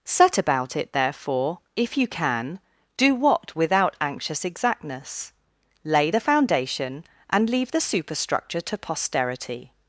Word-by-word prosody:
Set 360 - +6
about 130 -8 0
it - - -4
therefore, 135 +3 -1 0.2
if 235 +4 -1
you 265 -3 +2
can: 150 - -2 0.4
do 270 +2 +6
what 255 - +2
without 180 +4 +3
anxious 150 +1 -3
exactness. 175 - -4 0.5
Lay 150 -1 +3
the 225 +8 +1
foundation, 150 - +1 0.3
and 210 +3 +3
leave 255 +2 -1
the 325 - +1
superstructure 170 - -2
to 210 - -5
posterity. 125 -7 -3
165 Hz, 125 wpm, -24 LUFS, -, 0.5 s, Set